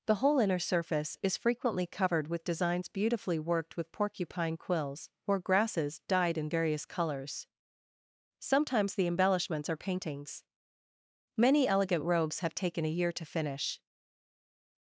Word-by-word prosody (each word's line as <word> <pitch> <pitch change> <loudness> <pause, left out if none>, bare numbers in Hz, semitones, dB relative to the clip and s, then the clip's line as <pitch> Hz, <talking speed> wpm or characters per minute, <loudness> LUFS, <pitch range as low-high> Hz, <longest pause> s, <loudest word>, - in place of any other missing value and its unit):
The 215 - +5
whole 280 +6 +4
inner 190 -6 +3
surface 165 -3 0
is 195 -1 +1
frequently 235 -6 0
covered 175 -4 0
with 170 0 -4
designs 175 +1 -1
beautifully 210 -3 0
worked 165 0 -2
with 165 -1 -5
porcupine 180 -5 -2
quills, 155 -4 -3 0.2
or 200 -1 +3
grasses 185 -6 +1
dyed 175 -3 +2
in 155 0 -3
various 155 -2 0
colors. 145 -5 -4 0.9
Sometimes 250 -8 +2
the 190 -4 +2
embellishments 175 -3 +1
are 165 - -1
paintings. 155 -5 -5 0.9
Many 265 +4 +6
elegant 195 -5 +2
robes 165 -2 +1
have 165 -3 -3
taken 175 -3 -2
a 155 +1 -1
year 175 0 +1
to 170 -1 -7
finish. 150 -3 -3
175 Hz, 135 wpm, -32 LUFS, 160-195 Hz, 0.9 s, Many